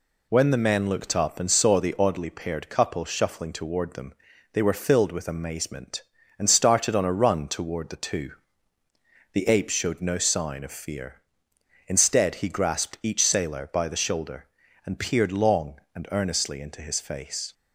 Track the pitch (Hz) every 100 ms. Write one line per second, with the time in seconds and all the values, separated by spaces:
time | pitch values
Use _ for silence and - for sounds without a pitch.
0 | _ _ _ 117 139 127 113 104 101 92
1 | - 92 78 - 90 - 113 95 87 -
2 | 98 92 82 - 92 78 - - 117 85
3 | 82 - 101 - 82 - 80 87 85 -
4 | 67 _ _ _ _ - 104 95 - 135
5 | 95 85 - 82 82 80 - 65 64 -
6 | _ _ _ _ 101 - 120 117 - 107
7 | 92 92 120 85 73 - 85 82 78 76
8 | - 85 69 - _ _ _ _ _ _
9 | _ _ _ 101 104 110 - - 90 82
10 | 90 87 - 95 80 69 69 - - 71
11 | 64 - _ _ _ _ _ _ - 98
12 | - 131 92 - 98 - 87 80 - -
13 | 113 104 - 104 85 69 69 87 82 76
14 | - 85 78 67 _ _ _ _ - 92
15 | - 127 98 98 107 95 76 71 _ 87
16 | - 101 95 78 - 69 73 - 76 -
17 | - 69 73 - - _ _